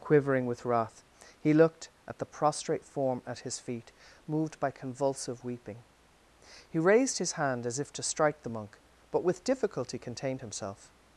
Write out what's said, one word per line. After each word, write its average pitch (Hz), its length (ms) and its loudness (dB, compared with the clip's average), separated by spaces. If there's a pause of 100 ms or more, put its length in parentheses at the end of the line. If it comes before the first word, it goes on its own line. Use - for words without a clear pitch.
Quivering 135 460 4
with 120 180 -6
wrath, 117 380 0 (360)
he 156 140 4
looked 160 380 4 (160)
at - 100 -10
the - 80 -6
prostrate - 580 -2
form 131 400 -4
at 123 180 -10
his - 180 -8
feet, 117 320 -10 (340)
moved 156 340 -4
by 139 120 0
convulsive 135 720 -4
weeping. 120 400 -10 (840)
He 165 120 -2
raised 214 400 4
his 180 140 -2
hand 127 340 -2
as 120 100 -4
if 143 160 -6
to 127 100 -8
strike - 380 0
the - 80 -10
monk, 110 320 -10 (300)
but 117 140 0
with 175 200 0
difficulty 196 540 -2
contained 131 440 -6
himself. - 540 -10 (240)